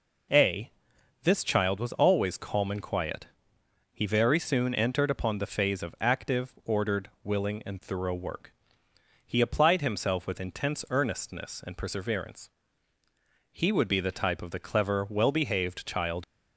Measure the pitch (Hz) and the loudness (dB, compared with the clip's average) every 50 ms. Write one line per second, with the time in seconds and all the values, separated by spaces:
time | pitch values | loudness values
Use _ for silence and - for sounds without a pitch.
0 | _ _ _ _ _ _ 147 147 131 95 87 95 113 - _ _ _ _ _ _ | _ _ _ _ _ _ 6 6 6 6 2 -4 -8 -10 _ _ _ _ _ _
1 | _ _ _ _ - 165 208 - - - - 107 92 92 98 95 117 117 - - | _ _ _ _ 2 2 2 2 0 2 2 4 4 4 2 0 -2 -6 2 4
2 | 143 175 190 139 101 92 85 - - - - 104 101 98 101 104 - - - 92 | 6 6 6 4 2 0 -2 -6 -8 -2 0 0 0 0 -2 -4 -4 -2 -2 -2
3 | 82 78 - - - - _ _ _ _ _ _ _ _ _ _ _ _ _ - | -2 -2 -6 -8 -10 -20 _ _ _ _ _ _ _ _ _ _ _ _ _ -4
4 | 107 98 107 107 113 120 147 165 - - 143 123 123 127 123 - 110 123 127 - | -2 2 4 4 4 4 4 2 0 0 0 2 2 0 0 0 0 0 2 0
5 | 143 139 139 - - 113 104 101 98 - - - 101 98 98 95 - 82 - _ | 0 0 0 0 0 -2 0 -2 -4 -4 0 0 0 0 0 -2 -6 -10 -6 _
6 | 98 117 131 - - - 127 123 127 123 _ - _ - 110 104 104 104 101 101 | 0 0 0 0 0 -2 -2 -2 -2 -6 _ -12 _ -2 0 0 2 0 -2 -2
7 | 98 - _ _ _ 101 104 101 101 101 104 107 - 104 98 92 - - 101 90 | -4 -8 _ _ _ -2 -2 0 0 -2 -4 -6 -8 -8 -10 -10 -6 -6 -4 -2
8 | 92 92 90 90 90 82 82 - - - _ _ _ _ _ _ _ _ _ _ | -2 -2 -4 -4 -4 -8 -8 -8 -14 -20 _ _ _ _ _ _ _ _ _ _
9 | _ _ _ _ _ _ - 120 120 - - - 151 160 185 175 143 131 104 - | _ _ _ _ _ _ 2 2 2 2 4 4 4 4 4 2 0 -2 -2 -2
10 | - 104 92 90 - - - - 95 92 - - - 143 151 - - - 131 135 | -2 -2 -2 0 -2 -4 -6 -4 -6 -8 -6 -4 -4 -4 -4 -6 -6 -2 0 0
11 | 143 117 90 - - - - 82 82 - - - - - 95 - - 92 - 98 | 0 0 -2 -6 -8 -10 -10 -10 -10 -10 -12 -12 -10 -10 -8 -6 -6 -4 -4 -4
12 | 92 117 110 95 82 - - - - - _ _ _ _ _ _ _ _ _ _ | -2 -2 -2 -2 -4 -8 -14 -18 -20 -20 _ _ _ _ _ _ _ _ _ _
13 | _ _ _ _ _ _ _ _ _ _ _ - 160 190 220 175 120 92 101 95 | _ _ _ _ _ _ _ _ _ _ _ -2 0 2 2 2 2 2 0 0
14 | 87 95 - - - 92 87 - 90 87 - - - - - 107 101 98 101 98 | 0 -2 -2 0 -2 -2 0 -2 -6 -8 -8 -10 -10 0 0 2 2 2 0 0
15 | 101 101 110 104 110 135 139 160 151 101 110 95 92 90 - - - - - 92 | -2 -2 0 2 2 2 2 0 -2 0 0 0 0 -2 -4 -8 -12 -6 -4 -2
16 | 87 85 85 90 90 _ _ _ _ _ _ | -2 -2 -4 -6 -8 _ _ _ _ _ _